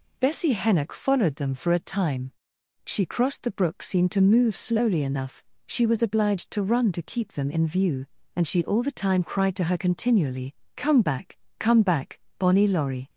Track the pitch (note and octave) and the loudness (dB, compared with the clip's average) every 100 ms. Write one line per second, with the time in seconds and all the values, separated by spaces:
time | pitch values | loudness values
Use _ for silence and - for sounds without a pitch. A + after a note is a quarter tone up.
0 | _ _ C4+ D#4 D#4+ G3+ G3 F3 D3 - | _ _ -2 0 0 0 2 0 0 -6
1 | - C4+ F3+ C#3+ C#3 C3 E3+ F3 - G3 | 0 2 0 0 -4 -2 0 0 -2 -2
2 | E3+ C3 C3 _ _ _ _ _ - - | -2 -2 -6 _ _ _ _ _ -8 -4
3 | F3+ - C4 - A#3+ - E3+ - - F#3 | -2 0 -2 0 -6 -2 -2 -2 -2 0
4 | F3+ G3+ F#3+ A#3 A#3+ - - A#3 A#3+ E3 | 0 2 4 4 2 -2 -2 0 0 0
5 | C#3 C#3 C3 - _ - - - A#3 A3+ | -2 -2 -6 -10 _ -20 -8 -2 0 2
6 | A3+ A3 G#3 G3 - - G3 A#3+ A#3 E3+ | 0 0 0 -2 -4 -4 0 0 0 -2
7 | - A#3+ G#3+ - C#3 D#3+ D#3+ F3 F#3+ C3 | -6 -6 -6 -4 -2 0 0 0 0 -2
8 | C#3 - - - E3+ F3+ - G#3+ B3 - | -8 -18 -10 -4 0 0 0 -2 -2 -4
9 | G3 F#3 E3+ - F#3+ F#3+ E3+ F3+ F3 F3 | 0 0 0 -2 -2 -2 -2 0 -2 -2
10 | B3 A3+ C#3 C3 B2+ - - - C#4+ C#4+ | 0 0 0 -4 -8 -12 -20 -6 2 2
11 | E3 C3+ - - - _ A3 A#3 F#3+ D3+ | 2 -2 -6 -20 -20 _ 2 4 4 0
12 | - - - _ F3+ F#3+ G3+ F#3 C#3 C3 | -2 -16 -20 _ 2 4 4 2 -2 -4
13 | C3+ | -8